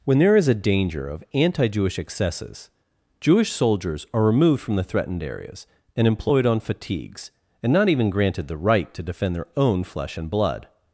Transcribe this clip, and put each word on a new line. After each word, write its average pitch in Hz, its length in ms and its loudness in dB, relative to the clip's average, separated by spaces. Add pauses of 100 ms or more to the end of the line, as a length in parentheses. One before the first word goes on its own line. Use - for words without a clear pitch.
When 135 140 2
there 190 180 6
is 190 120 4
a 123 80 4
danger 95 520 0
of 76 160 -10 (100)
anti 147 340 2
Jewish 101 320 -2
excesses, - 680 -6 (500)
Jewish 202 320 4
soldiers 92 640 -2
are 110 100 2
removed 131 400 4
from 110 120 -2
the 95 80 0
threatened 90 380 -4
areas 55 460 -10 (280)
and 113 120 4
employed 123 380 2
on 113 140 2
fatigues, 71 720 -8 (320)
and 117 100 0
not 196 160 2
even 123 220 2
granted 95 380 0
the 78 100 -6
right 98 380 0
to 90 80 -10
defend 87 320 -4
their 85 200 -6
own 113 280 2
flesh - 340 -8
and 80 140 -8
blood. 87 380 -2 (260)